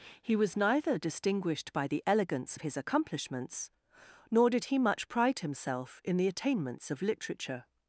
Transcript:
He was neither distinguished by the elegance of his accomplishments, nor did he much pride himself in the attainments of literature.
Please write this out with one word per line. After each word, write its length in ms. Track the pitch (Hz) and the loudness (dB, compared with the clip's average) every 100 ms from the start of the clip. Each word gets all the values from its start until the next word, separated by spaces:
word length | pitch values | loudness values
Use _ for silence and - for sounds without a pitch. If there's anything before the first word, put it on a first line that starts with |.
| - - | -20 -12
He 140 | - | 0
was 220 | 220 208 202 | 2 2 2
neither 400 | 202 277 330 214 | 2 2 2 0
distinguished 760 | 165 - 196 196 185 151 - | -2 -2 0 0 0 -4 -2
by 140 | 156 139 | -2 0
the 160 | 147 - | 0 4
elegance 500 | 214 185 143 127 | 2 2 -2 -4
of 80 | - | -6
his 160 | 156 139 | -6 -6
accomplishments, 960 | - 294 311 156 - 131 131 - - _ _ - - - - | 0 0 0 -6 -6 -6 -6 -8 -10 _ _ -20 -20 -20 0
nor 200 | 226 240 | 4 6
did 140 | 240 | 4
he 140 | - 269 | 0 2
much 300 | 233 - - | 2 0 -4
pride 320 | 240 240 269 | 0 2 0
himself 600 | 151 139 - 127 127 - | -4 -4 -4 -4 -6 -10
in 140 | - 180 | -2 0
the 100 | 190 | 0
attainments 640 | 185 269 247 131 117 - | 0 -2 0 -2 -6 -8
of 100 | 139 | -2
literature. 640 | 196 - - - - 127 - _ | -2 -4 -6 -8 -8 -10 -12 _